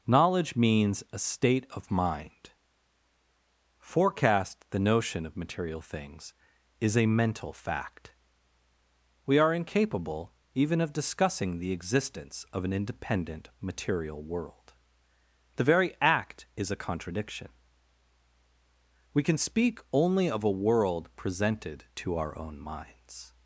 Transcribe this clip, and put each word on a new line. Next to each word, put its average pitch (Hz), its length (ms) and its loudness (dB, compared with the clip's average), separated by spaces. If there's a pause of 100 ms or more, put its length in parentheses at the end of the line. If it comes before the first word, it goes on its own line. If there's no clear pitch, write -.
Knowledge 165 480 4
means 110 480 4 (100)
a 104 60 -8
state 127 520 0
of - 200 -10
mind; 87 600 -2 (1200)
forecast 123 920 2
the 101 80 -2
notion 101 480 2
of 80 100 -10
material 82 420 -6
things 76 540 -14 (460)
is 110 180 2
a 117 80 4
mental 110 480 0
fact. - 640 -8 (1120)
We 139 100 4
are 156 160 6
incapable 120 800 -2 (220)
even 151 260 2
of 160 100 0
discussing 147 680 -2
the 90 120 -4
existence 92 800 -4
of 92 140 -4
an 95 80 -2
independent 95 760 -4 (120)
material 80 640 -6
world; 82 500 -10 (840)
the 131 60 0
very 170 380 4
act 147 460 0 (100)
is 104 140 -4
a 101 40 0
contradiction. - 720 -6 (1600)
We 147 80 2
can 160 160 2
speak 226 440 2 (120)
only 180 380 4
of 107 120 -2
a 107 60 4
world 98 680 2
presented 101 720 -2 (120)
to 87 180 -4
our 78 200 -4
own 78 240 -10
minds." - 760 -14 (100)